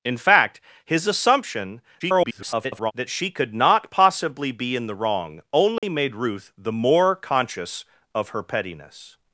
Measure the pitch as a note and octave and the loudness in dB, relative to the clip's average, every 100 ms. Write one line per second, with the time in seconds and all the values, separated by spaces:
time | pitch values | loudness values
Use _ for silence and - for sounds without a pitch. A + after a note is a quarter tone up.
0 | B2 B2 F#3 G3 A2 - _ _ _ D#3+ | -6 -2 4 6 4 -4 _ _ _ -2
1 | G3 G3 A#3+ C#4 - A2+ F#2+ A2+ _ _ | -2 0 2 2 0 -8 -8 -14 _ _
2 | F3 F#3 E3 G#2+ F#2+ A2+ C3 A2+ A2 B2 | 0 2 0 -4 -6 -4 -4 -4 -6 -4
3 | B2 - F#3+ F3+ B2 A2 C#3 G#3+ - - | -8 -6 -6 -4 -4 2 4 4 0 4
4 | F#3+ - D#3+ C#3 C#3 A2+ B2 B2+ A2+ G2+ | 4 4 -6 -4 -8 -6 -6 -4 -6 -4
5 | A2 G2+ E2 D#2 _ D3 G3+ A3+ G#3+ D3+ | -2 -2 -4 -14 _ 4 4 2 -4 -2
6 | C#3 G#2+ A#2+ G2+ - _ G2+ A2 A#2+ E3 | -4 -2 -4 -4 -12 _ -6 0 4 6
7 | F#3 F#3 - C3+ A#2+ F#2+ E2+ - - _ | 4 0 -2 0 0 -6 -10 -12 -16 _
8 | _ A2 G#2 A2 F#2 A2+ F#2+ D#2+ C#2 - | _ -6 -4 -8 -4 -6 -6 -12 -18 -20
9 | - _ _ | -20 _ _